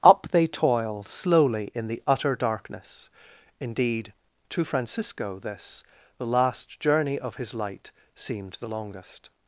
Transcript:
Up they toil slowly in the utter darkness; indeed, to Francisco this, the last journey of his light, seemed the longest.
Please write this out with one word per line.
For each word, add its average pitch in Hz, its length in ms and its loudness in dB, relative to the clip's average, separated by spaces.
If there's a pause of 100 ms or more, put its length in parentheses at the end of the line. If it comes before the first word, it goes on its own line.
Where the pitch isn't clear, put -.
Up - 280 10
they 165 160 4
toil 113 580 0
slowly 139 680 2
in 113 120 -4
the 117 200 -6
utter 135 280 2
darkness; - 720 -6 (500)
indeed, 117 540 -2 (360)
to - 140 -2
Francisco 120 760 -2
this, - 440 -8 (340)
the 127 80 -6
last 123 540 0
journey 147 400 0
of 123 160 -8
his 117 180 -8
light, 104 380 -8 (240)
seemed 98 440 -6
the 117 100 -10
longest. 104 640 -10 (160)